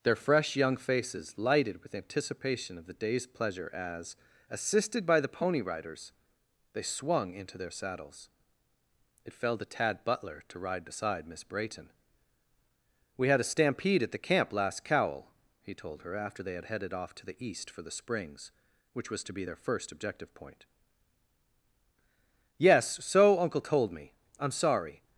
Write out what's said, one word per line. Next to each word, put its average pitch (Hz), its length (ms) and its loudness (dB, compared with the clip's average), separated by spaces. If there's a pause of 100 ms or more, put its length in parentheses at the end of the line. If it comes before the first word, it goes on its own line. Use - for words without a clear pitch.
Their 117 120 4
fresh 147 400 4
young 131 220 4
faces 120 600 -2
lighted 117 460 2
with - 100 -14
anticipation - 840 -4
of 82 100 -14
the 92 60 -14
day's 117 340 -2
pleasure 92 460 -4
as, 87 420 -8 (340)
assisted 202 560 0
by 160 160 6
the 135 60 -2
Pony 170 340 0
Riders, 82 500 -8 (640)
they 107 80 -6
swung 131 520 -2
into 95 240 -12
their 90 140 -8
saddles. 87 580 -10 (960)
It - 80 -14
fell 117 240 0
to - 80 -6
Tad 110 380 0
Butler 104 460 -2
to 87 100 -12
ride 92 260 -4
beside 92 420 -4
Miss 82 160 -14
Brayton. - 480 -8 (1300)
"We 131 120 2
had 139 100 6
a 120 120 0
stampede 156 500 4
at 110 100 -2
the - 60 -6
camp - 340 2
last 98 320 -2
cowl," 101 480 0 (300)
he 98 140 -12
told 76 260 -10
her 85 140 -8
after 104 260 -6
they 92 120 -6
had 87 120 -8
headed 101 280 -6
off 90 220 -6
to - 100 -18
the 107 120 -8
east 113 320 -8
for - 140 -12
the 78 80 -10
Springs, 87 600 -8 (420)
which - 180 -6
was 107 140 -6
to 101 80 -10
be 92 120 -4
their 87 140 -6
first - 340 -4
objective - 440 -8
point. - 320 -18 (1900)
"Yes; 156 480 6
so 202 360 8
uncle 156 220 0
told 123 280 2
me. 76 220 -14 (260)
I'm 139 140 -2
sorry. 95 500 0 (140)